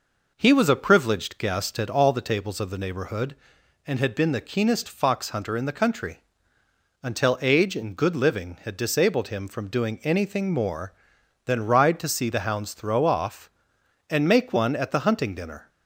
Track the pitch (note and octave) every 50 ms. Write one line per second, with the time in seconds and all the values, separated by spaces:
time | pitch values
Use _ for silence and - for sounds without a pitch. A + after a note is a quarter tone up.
0 | _ _ _ _ _ _ _ _ - A#3 C#4+ C#4 A#3 D3 C3 - - - G3 F#3+
1 | C3 A2+ A2 F#2 - - - _ - G#2 F#2 G2 - - - - A2 G#2+ G#2+ C#3
2 | C#3+ C#3 B2+ B2 - - A2+ G#2 F#2 G#2 F#2+ - G#2+ F#2 G2 F#2+ G2 F#2+ F2+ F#2+
3 | F#2+ - A2 G#2 B2 C#3+ D3 _ _ _ _ _ _ _ _ _ _ - C#3 A#2
4 | C3+ C3 A2 - D#3+ E3 C#3 G#2+ - - - F#3+ G#3 A3+ A#3+ - - - - -
5 | - C3+ B2 - - - - G#2+ G2 - A2 A#2 C3 C#3+ C#3+ - A3 A#3 A3+ -
6 | - E2+ D#2+ _ _ _ _ _ _ _ _ _ _ _ _ _ _ _ _ _
7 | - B2+ A2+ - - B2+ B2+ - C#3+ C3 C#3 D#3 G3 F#3+ - D3+ A2+ G#2+ F#2+ -
8 | C#3+ F3 E3+ C3 A#2+ D#3 A#2+ G2+ F2 F2+ F2 - - A2+ G2+ - A#2+ A2 - D3
9 | E3+ A3 F3 B2+ G#2 - A2+ G2 G2 F#2+ - A#2+ G#2 G2 - B2 A#2 A2 A2 A2
10 | - D3+ E3 G3 G#3 F#3 - G3+ G3 G3 F3 C3+ G#2+ G2 D#2+ D#2 F2+ F#2+ _ _
11 | _ _ _ _ _ _ _ _ _ - B2+ A#2 G#2+ G#2+ A#2+ B2+ C#3 D#3+ E3+ E3
12 | - D3 - - B2+ A#2 A#2 A2 F#2 A2 G#2+ G#2 G#2 - - - - G#2 A2 A#2+
13 | D3+ E3 B2+ D#2+ F2 G#2 - - - _ _ _ _ _ _ _ _ _ _ _
14 | _ _ D#3+ D3+ D3 E3 G#3+ B3+ B3 - - A#2 A2+ A#2 D3 C#3+ C3+ - - D3
15 | - G#3 A3 - C#3 G#2+ F#2 F#2 F2 D#2+ D2 D2 - _ _ _ _